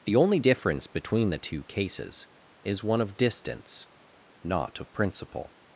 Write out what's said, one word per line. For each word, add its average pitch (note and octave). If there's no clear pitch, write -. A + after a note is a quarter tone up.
The G#2
only F3+
difference A2+
between G#2+
the E2
two D2
cases -
is G2
one A2
of G2+
distance, -
not E2+
of -
principle. -